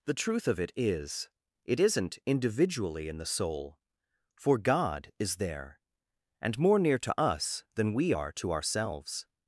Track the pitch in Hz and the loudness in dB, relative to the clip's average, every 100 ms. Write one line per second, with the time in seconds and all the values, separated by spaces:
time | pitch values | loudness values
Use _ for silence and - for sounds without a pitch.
0 | - 147 - 226 - 92 87 - 117 85 | -4 -2 0 0 0 0 -2 0 0 0
1 | 71 - - _ _ _ - 127 208 165 | -4 -10 -12 _ _ _ -4 2 4 2
2 | 90 - - 139 123 107 185 147 92 80 | -2 -4 -2 0 0 2 0 2 -4 -4
3 | 78 78 78 - 87 76 71 - _ _ | -6 -6 -4 -2 -2 -4 -8 -14 _ _
4 | _ _ _ _ 143 127 95 160 135 73 | _ _ _ _ 2 4 4 2 0 -4
5 | - _ - - 95 73 67 - _ _ | -10 _ -6 -2 -4 -4 -10 -18 _ _
6 | _ _ _ _ - 113 180 208 165 131 | _ _ _ _ -6 2 4 6 4 2
7 | - - 143 78 - - _ - 107 110 | 0 2 2 0 -4 -6 _ 0 0 2
8 | 175 82 73 - 95 78 - 107 110 76 | 2 0 -2 -4 -2 0 0 -2 -2 -6
9 | - - - _ | -8 -12 -12 _